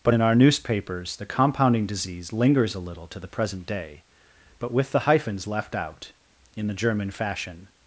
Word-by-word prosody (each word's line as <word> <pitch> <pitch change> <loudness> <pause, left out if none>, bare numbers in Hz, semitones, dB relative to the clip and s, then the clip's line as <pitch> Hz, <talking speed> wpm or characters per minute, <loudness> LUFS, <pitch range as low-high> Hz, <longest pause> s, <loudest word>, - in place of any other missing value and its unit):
But 120 0 +5
in 115 - +4
our 115 0 +4
newspapers 110 - +3
the 105 - -10
compounding 130 -2 +3
disease 90 -3 -6
lingers 120 -3 +3
a - - -8
little 85 -2 -12
to 100 - -12
the 95 - -13
present 95 -3 -5
day, 80 -8 -8 0.6
but 120 0 -7
with 135 +2 0
the - - +3
hyphens 140 -11 +1
left 105 0 -5
out, - - -8 0.4
in 105 -1 -5
the 105 - -3
German 105 -1 -1
fashion. 95 -3 -6
105 Hz, 185 wpm, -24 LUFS, 95-120 Hz, 0.6 s, But